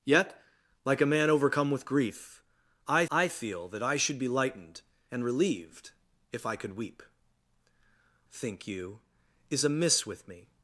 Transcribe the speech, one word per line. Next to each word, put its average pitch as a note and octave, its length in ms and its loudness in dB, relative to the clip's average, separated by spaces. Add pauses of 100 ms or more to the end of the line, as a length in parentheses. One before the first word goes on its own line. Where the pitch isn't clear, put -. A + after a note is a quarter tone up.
Yet, D#3+ 300 4 (520)
like C3+ 160 2
a D3 40 6
man D3+ 240 4
overcome C#3+ 400 4
with C#3 160 -2
grief, B2+ 560 -2 (460)
I D#3+ 220 4
I E3+ 180 2
feel F#2 440 -6
that G#2 120 -6
I C3+ 140 0
should C#3+ 220 -2
be B2+ 100 -2
lightened A#2+ 540 -4 (280)
and B2 140 -4
relieved A#2+ 640 -2 (420)
if A#2 140 -8
I A2 100 -4
could G2 200 -8
weep. A2 260 -10 (1300)
Think G#2 360 -8
you, F#2+ 320 -8 (520)
is C3+ 120 0
amiss D3+ 420 2
with - 220 -12
me F2 220 -18 (140)